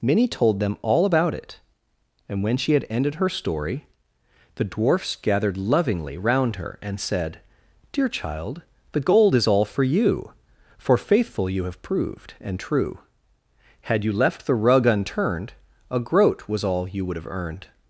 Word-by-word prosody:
Minnie 155 - +4
told 110 - +2
them 105 0 -1
all 115 - +3
about 170 -4 +3
it; - - -13 0.7
and 100 0 -4
when 115 +4 +1
she 135 +4 0
had 145 -2 +3
ended 135 +6 -1
her 185 +3 +1
story, 80 - -4 0.7
the - - -1
dwarfs 110 - 0
gathered 100 -2 0
lovingly 95 - 0
round 120 +3 +1
her 90 -2 -9
and 100 -1 -7
said: 80 -2 -3 0.5
"Dear 275 -2 +1
child, 95 - -6 0.3
the 150 - 0
gold 200 +4 +6
is 115 -3 +4
all 105 0 +4
for 135 - -2
you, 155 - +1 0.4
For - - +3
faithful 205 - +1
you 95 -1 -2
have 90 0 -9
proved - - -4
and 95 -1 -6
true; - - -2 0.9
had 110 -2 +1
you 110 - +1
left 100 - +1
the 140 - +3
rug 125 +2 +5
unturned, 105 -4 0 0.4
A 125 - 0
groat 170 - +3
was 105 -1 -3
all 90 -2 -1
you 95 -1 -4
would 90 -1 -5
have 80 0 -9
earned. 90 0 -8
110 Hz, 170 wpm, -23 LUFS, 95-140 Hz, 0.9 s, gold